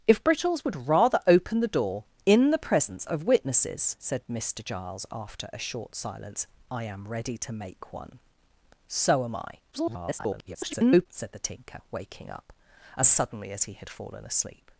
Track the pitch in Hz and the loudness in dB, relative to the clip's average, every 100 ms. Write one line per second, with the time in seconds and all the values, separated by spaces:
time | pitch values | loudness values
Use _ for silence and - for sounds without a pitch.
0 | - 220 311 311 349 339 269 165 123 160 | 4 4 4 2 0 -2 -4 -6 2 4
1 | 240 247 - 175 - 226 226 147 101 101 | 6 4 6 6 6 -2 0 0 -2 -4
2 | - _ - 214 277 320 - 170 - 90 | -10 _ 6 6 6 2 2 2 2 -6
3 | - 156 175 269 135 123 - - - - | -6 -4 2 2 4 0 0 0 0 -2
4 | - 127 - 117 - - - 98 92 95 | -6 -6 -4 -6 -4 -6 -8 -8 -8 -10
5 | - 117 107 - - 110 - 120 - - | -10 -10 -10 -12 -12 -10 -8 -8 -8 -8
6 | 110 104 104 101 - _ _ 123 110 98 | -8 -8 -8 -6 -8 _ _ -8 -6 -8
7 | 101 117 117 113 - 110 98 - - - | -8 -6 -6 -6 -8 -8 -10 -14 -14 -14
8 | - 123 _ _ _ _ _ _ _ - | -14 -18 _ _ _ _ _ _ _ -2
9 | - 139 120 107 - - _ 254 330 - | 2 2 0 -6 -10 -16 _ -6 -6 -4
10 | 87 - 107 104 - - - - 233 180 | -8 -6 -6 -6 -10 -10 -8 0 4 4
11 | - - 101 101 - - - - _ 95 | 2 -10 -10 -8 -8 -10 -14 -18 _ -10
12 | 98 - - 50 - - _ _ - - | -10 -14 -12 -14 -14 -20 _ _ -14 4
13 | 131 - 127 110 101 101 - 101 - - | 8 8 4 -4 -10 -8 -8 -8 -16 -14
14 | 101 104 104 - - - _ | -12 -12 -6 -6 -6 -12 _